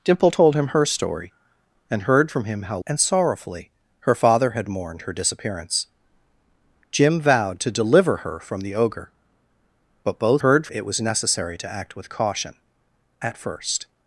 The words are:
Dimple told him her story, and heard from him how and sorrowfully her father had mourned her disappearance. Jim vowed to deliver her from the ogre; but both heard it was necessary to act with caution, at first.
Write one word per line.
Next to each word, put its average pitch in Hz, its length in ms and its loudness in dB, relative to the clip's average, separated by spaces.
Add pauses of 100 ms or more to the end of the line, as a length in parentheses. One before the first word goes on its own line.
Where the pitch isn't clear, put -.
Dimple 180 280 4
told 160 240 6
him 143 120 0
her 147 180 2
story, 87 460 -6 (580)
and 107 140 -4
heard 135 280 4
from 123 140 -4
him 104 180 -6
how 101 220 -8
and 151 140 -4
sorrowfully 113 720 -2 (280)
her 123 140 2
father 117 380 4
had 107 160 -6
mourned 87 340 -8
her 95 100 -10
disappearance. - 760 -6 (1040)
Jim 156 280 2
vowed 113 400 2
to 120 120 -4
deliver 117 460 4
her 82 220 -10
from 98 220 -10
the 98 120 -8
ogre; 110 380 -2 (920)
but - 160 -4
both 127 240 2
heard 143 320 2
it 101 140 -8
was 101 160 -6
necessary 101 580 -4
to 92 120 -10
act 101 240 -12
with - 140 -16
caution, 98 460 -4 (680)
at 117 160 -6
first. - 500 -8 (200)